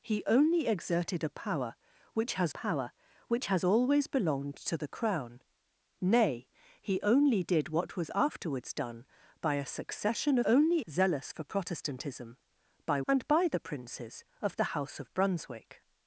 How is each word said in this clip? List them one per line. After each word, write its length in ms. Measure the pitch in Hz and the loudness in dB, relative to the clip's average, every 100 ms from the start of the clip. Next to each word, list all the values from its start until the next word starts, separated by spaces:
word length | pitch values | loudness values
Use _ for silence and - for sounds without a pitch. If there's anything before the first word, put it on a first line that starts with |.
He 240 | - 208 | -2 -2
only 420 | - 240 302 339 233 | 2 4 6 4 2
exerted 560 | 196 - 170 175 175 | -2 0 0 0 -2
a 60 | 151 | -4
power 460 | - 220 160 120 - _ _ _ | -4 -4 -2 -2 -6 _ _ _
which 200 | 220 226 | -4 -2
has 200 | - 170 | 0 -2
power 440 | - 220 151 123 _ _ _ _ | 0 -2 -2 -2 _ _ _ _
which 180 | 240 | -2
has 180 | - 185 | 2 2
always 440 | 180 220 254 285 - | 4 4 4 2 2
belonged 480 | 269 175 139 143 - | 0 2 0 -2 -6
to 200 | - 160 | -6 -4
the 100 | 143 | -6
crown. 540 | - 226 170 120 120 _ _ _ _ _ _ | -2 0 0 -4 -12 _ _ _ _ _ _
Nay, 480 | 185 233 190 120 - _ - _ | 2 4 4 0 -10 _ -20 _
he 200 | - 190 | -2 0
only 420 | 202 262 285 214 | 4 4 6 4
did 260 | 175 175 - | 2 2 2
what 280 | 156 180 - | -2 -2 -4
was 120 | 165 | -2
afterwards 580 | 196 285 - 165 131 - | 0 0 0 -4 -4 -4
done 320 | - 123 117 - _ - _ | -4 -4 -6 -16 _ -20 _
by 140 | 160 | 0
a 100 | 147 | 0
succession 760 | 139 - - - 208 233 294 262 | -2 -8 -8 -4 -2 0 2 2
of 80 | |
only 420 | - 254 320 339 214 | 4 4 4 2 0
zealous 420 | 143 190 143 - | 0 0 0 -4
for 120 | - | -12
Protestantism, 960 | - 202 180 170 - 131 147 - 117 127 _ _ _ _ | -4 -4 -4 -6 -6 -6 -8 -8 -14 -16 _ _ _ _
by 160 | - 143 135 | -2 -2 2
And 200 | 277 - | 0 2
by 200 | 311 359 | 2 2
the 140 | - | -2
princes 640 | - 135 120 - 120 - _ _ | -4 -8 -8 -12 -12 -14 _ _
of 160 | 202 - | -4 -2
the 140 | 175 | -2
House 280 | 156 139 - | -2 -6 -8
of 140 | 131 | -8
Brunswick. 680 | - 196 175 - 113 _ - _ _ | 0 0 0 -4 -14 _ -20 _ _